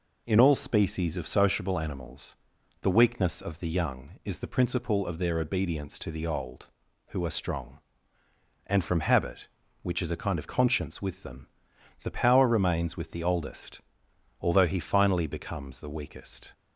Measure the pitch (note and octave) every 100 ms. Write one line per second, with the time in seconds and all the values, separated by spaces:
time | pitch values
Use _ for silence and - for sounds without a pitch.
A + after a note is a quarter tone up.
0 | _ _ - A2 C3+ C#3+ - G#2+ G2 -
1 | F2 F2 D#2+ G2+ G2 - F#2 F2+ D#2+ C#2
2 | A#1+ B1+ - - _ _ _ _ G2 F#2
3 | A#2+ - F2+ - F#2 D#2 E2 F2 D#2+ C2
4 | C#2 F#2 G2+ F#2 - - B2+ B2 - G2+
5 | F#2 E2 F2 E2 D#2 F#2+ F#2+ D#2 D2 -
6 | - D#2 E2 D2 B1+ B1+ - _ _ _
7 | _ G2 E2+ - - D2 B1 C#2 _ _
8 | _ _ _ _ _ _ - G2 - E2+
9 | F#2+ B2 C2+ - - _ _ _ F#2 E2+
10 | D#2+ E2+ G2+ E2+ - - B2+ - D2 -
11 | G2 - - B1+ C2 _ _ _ - _
12 | - - B2 C3 C3 A2+ F#2+ E2+ E2+ -
13 | E2+ E2+ E2+ F2+ C#2+ - - - _ _
14 | _ _ _ _ F2 F#2 F2+ F2+ - G2+
15 | G2+ F#2 D#2 D#2 - E2 C2+ - D2 D#2
16 | D2 - - - - _ _